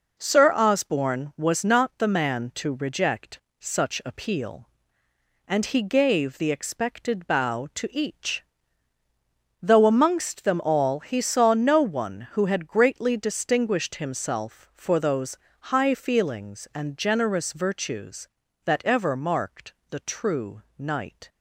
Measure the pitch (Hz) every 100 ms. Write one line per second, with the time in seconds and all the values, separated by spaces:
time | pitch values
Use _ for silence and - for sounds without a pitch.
0 | _ _ - 294 294 - 220 196 - 143
1 | 135 127 143 - 160 165 202 240 262 _
2 | 214 190 147 123 120 - 156 131 139 135
3 | 175 110 - - _ _ - - 143 -
4 | 127 - - 175 107 104 - _ _ _
5 | _ _ _ _ - 202 214 262 202 269
6 | 277 185 139 - 156 143 - - 233 -
7 | - 214 - 147 127 117 139 - - 285
8 | 285 _ - - _ _ _ _ _ _
9 | _ _ _ _ _ _ 180 220 220 226
10 | 311 349 - - 214 180 160 156 135 143
11 | - 254 - 254 226 226 247 311 254 143
12 | 104 98 120 - 190 190 156 214 247 -
13 | 240 240 214 - - 247 226 180 - -
14 | 147 127 - 117 110 - _ _ - 165
15 | 151 135 131 - _ _ - 262 269 262
16 | - 240 170 113 101 101 - 208 196 143
17 | 208 220 226 190 - 156 180 196 - 110
18 | 101 - - _ _ _ - 151 190 247
19 | 180 131 160 156 98 - - _ _ 143
20 | - - 220 151 104 107 _ - 143 147
21 | 95 _ - _